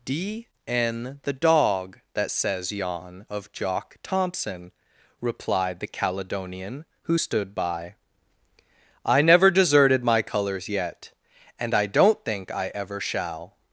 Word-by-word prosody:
"D 200 - -5 0.2
n 120 +3 -2
the 140 - -2
dog 130 - +2
that - - -1
says 90 0 -1
yon 90 -1 -6
of 105 0 -8
Jock 95 -1 -4
Thompson," 175 - -3 0.5
replied 95 -6 -2
the - - -5
Caledonian, 95 - -5 0.2
who 165 - +1
stood 105 - -1
by. 85 -1 -4 1.1
"I 140 - +5
never 175 +4 +9
deserted 145 -8 +6
my 115 -2 +3
colours 100 -3 -3
yet, 95 -4 -5 0.5
and 120 0 -2
I 105 - +3
don't 200 - +4
think 100 -4 -4
I 95 - -4
ever 100 0 -6
shall. 85 -4 -5
105 Hz, 125 wpm, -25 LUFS, 95-140 Hz, 1.1 s, never